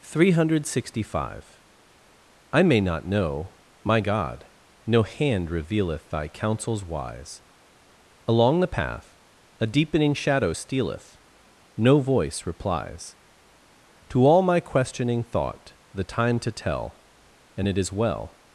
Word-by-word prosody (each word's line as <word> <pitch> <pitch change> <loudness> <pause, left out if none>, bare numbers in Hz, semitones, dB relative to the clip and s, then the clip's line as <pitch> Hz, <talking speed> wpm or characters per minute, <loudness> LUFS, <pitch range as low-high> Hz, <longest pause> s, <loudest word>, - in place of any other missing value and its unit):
Three 170 +5 +4
hundred 160 -3 +3
sixty 110 - -4
five 65 -5 -10 0.9
I 160 +7 +6
may 155 - +6
not 85 -4 -2
know; 95 -2 -2 0.3
my 110 +1 +3
God, 105 -3 -3 0.4
no 115 0 +5
hand 95 - -2
revealeth 85 -1 -3
Thy 75 -2 -5
counsels 110 +2 -4
wise; 65 -7 -10 0.8
Along 115 +9 +5
the 180 - +2
path 65 -3 -6 0.4
a 115 - 0
deepening 150 +4 +2
shadow 140 -1 +1
stealeth, 130 -4 -5 0.6
No 130 +7 +6
voice 135 -2 -1
replies - - -6 0.9
To 125 - +3
all 170 +7 +8
my 175 -1 +4
questioning 125 -4 -1
thought, - - -5 0.2
the 95 - -5
time 120 +5 0
to 120 - -3
tell; - - -6 0.5
And 95 +1 -1
it 100 -1 -1
is 95 -2 0
well. 110 +3 -3
115 Hz, 125 wpm, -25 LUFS, 95-135 Hz, 0.9 s, all